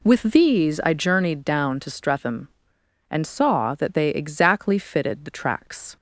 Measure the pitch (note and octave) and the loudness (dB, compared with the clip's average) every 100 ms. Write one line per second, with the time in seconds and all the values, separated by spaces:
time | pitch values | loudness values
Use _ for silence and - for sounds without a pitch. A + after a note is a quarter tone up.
0 | G#3+ B3 A3 D#4 E4+ A3+ D#3 D3+ - D#3+ | 4 2 6 6 6 4 2 0 0 0
1 | F3+ F#3 F3+ D3 C#3 D3 C#3+ C3+ D3 - | 2 2 0 -2 -2 0 0 -4 -8 -6
2 | - C#3 B2 A2+ - _ _ _ _ _ | -2 -2 -4 -8 -12 _ _ _ _ _
3 | _ D#3+ D#3 - C#4+ E3+ A2+ C#3+ D3+ - | _ -6 -6 0 0 2 -2 -2 -2 0
4 | D3+ - D3 D3 E3+ G#3 - G3 - D#3 | -2 -2 -8 0 2 2 -2 -4 -2 -4
5 | C3 A2 D3 - C3 A2 _ - - - | -4 -6 -12 -6 -6 -6 _ -20 -20 -20